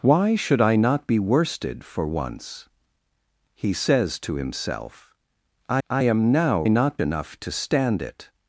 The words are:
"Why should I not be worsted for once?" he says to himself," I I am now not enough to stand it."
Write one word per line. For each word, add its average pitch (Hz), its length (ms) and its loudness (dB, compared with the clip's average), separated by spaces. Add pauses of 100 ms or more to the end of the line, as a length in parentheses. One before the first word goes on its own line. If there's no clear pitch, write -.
"Why 185 340 4
should 135 260 0
I 110 140 4
not 120 320 2
be 113 120 2
worsted 101 640 -2
for - 240 -4
once?" 69 600 -8 (880)
he 98 180 -2
says 104 460 0
to - 160 -6
himself," 65 760 -8 (560)
I 131 200 -2
I 131 160 0
am 113 280 4
now 135 360 2
not 120 320 2
enough 78 400 -4
to - 100 -10
stand 123 520 -2
it." - 280 -14 (180)